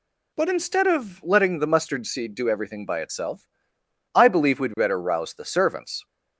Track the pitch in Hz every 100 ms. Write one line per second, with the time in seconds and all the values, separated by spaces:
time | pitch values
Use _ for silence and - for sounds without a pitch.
0 | _ _ _ - 330 359 - 381 381 320
1 | 214 180 165 202 190 165 156 160 - 139
2 | 113 - 113 104 120 104 104 104 95 82
3 | 80 - 87 180 _ _ _ _ _ _
4 | _ 185 240 185 143 131 131 107 104 95
5 | 90 82 82 - - 175 185 62 - -
6 | - _ _